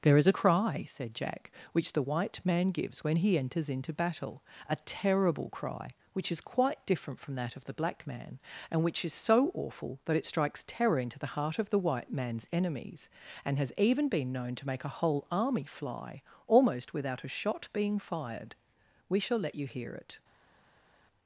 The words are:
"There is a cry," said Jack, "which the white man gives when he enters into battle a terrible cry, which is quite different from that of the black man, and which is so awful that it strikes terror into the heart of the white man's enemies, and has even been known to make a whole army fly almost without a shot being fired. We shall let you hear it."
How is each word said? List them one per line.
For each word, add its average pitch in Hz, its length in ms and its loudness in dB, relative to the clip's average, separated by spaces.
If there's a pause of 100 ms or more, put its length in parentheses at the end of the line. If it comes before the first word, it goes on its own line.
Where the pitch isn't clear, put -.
"There 143 140 10
is 147 80 8
a 190 80 8
cry," 175 560 2
said 113 260 -8
Jack, - 380 -6 (220)
"which 170 180 0
the 147 100 2
white 147 460 -2
man 180 220 4
gives - 360 -4
when 156 140 2
he 190 180 4
enters 139 320 0
into 135 240 -4
battle 156 520 -4 (260)
a 151 60 2 (100)
terrible 190 640 2
cry, - 460 -8 (180)
which - 180 -4
is 165 80 -2
quite - 460 0
different 147 340 -2
from - 140 -8
that 123 220 -4
of 139 100 -14
the 131 80 -8
black - 340 -4
man, 127 360 -10 (300)
and 160 120 4
which 165 220 0
is 160 80 -2
so 240 420 4
awful - 480 -8
that 160 140 0
it 165 80 0
strikes - 420 -2
terror 214 320 2
into 123 180 -4
the - 220 -6
heart 156 200 0
of 208 100 -2
the 202 100 2
white 160 320 0
man's 123 400 -4
enemies, 170 580 -2 (360)
and 139 120 0
has 139 200 0
even 254 320 4
been 131 240 0
known 123 240 -4
to 131 100 -8
make 131 160 -4
a 139 160 -8
whole 147 320 2
army 202 340 0
fly 123 580 -8 (260)
almost 208 440 6
without 135 300 -4
a 139 60 -10
shot - 420 -4
being 208 260 0
fired. 127 600 -6 (520)
We 196 120 2
shall 233 180 0
let 165 160 -2
you 147 120 -4
hear 120 260 -8
it." - 260 -12 (1080)